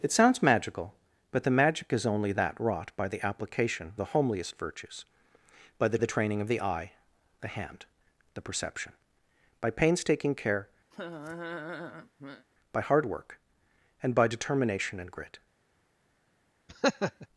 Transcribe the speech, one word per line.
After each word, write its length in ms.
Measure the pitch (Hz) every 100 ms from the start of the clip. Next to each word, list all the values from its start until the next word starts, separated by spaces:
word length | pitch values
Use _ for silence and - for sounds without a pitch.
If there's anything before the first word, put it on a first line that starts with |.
It 100 | 143
sounds 300 | - 233 254
magical, 540 | 151 110 - - 92 _ _ _ _
but 120 | 131
the 80 | 135
magic 420 | 127 151 156 -
is 140 | 120 110
only 240 | 104 101
that 280 | 98 90 -
wrought 320 | 113 87 - -
by 100 | 98
the 160 | 104
application 720 | 101 - 104 - 117 - 82 107
the 140 | 95
homeliest 480 | 156 135 101 85 -
virtues; 460 | 82 - - - - _ _ _ _ - - _
by 80 | 113
the 120 | 110
the 120 | 113
training 340 | - 107 104
of 80 | 104
the 120 | 120
eye, 300 | 98 82 85 _ _ _ _ _
the 80 | -
hand, 380 | - 78 - - _ _ _ _
the 80 | -
perception; 500 | - 92 78 - - _ _ _ _ _ _ _
by 100 | 117
painstaking 640 | - 156 170 - 151 143
care, 320 | 135 113 101 101 _ _ - 175 165 151 170 170 170 156 156 165 160 - _ 139 123 _ _ _
by 80 | 117
hard 240 | - 147
work, 340 | 131 78 - - _ _ _ _ _ _
and 120 | 131
by 140 | 123 117
determination 680 | 113 - 139 120 98 - 98
and 120 | 87
grit. 300 | - 71 - _ _ _ _ _ _ _ _ _ _ _ _ _ - 277 - 202 _ -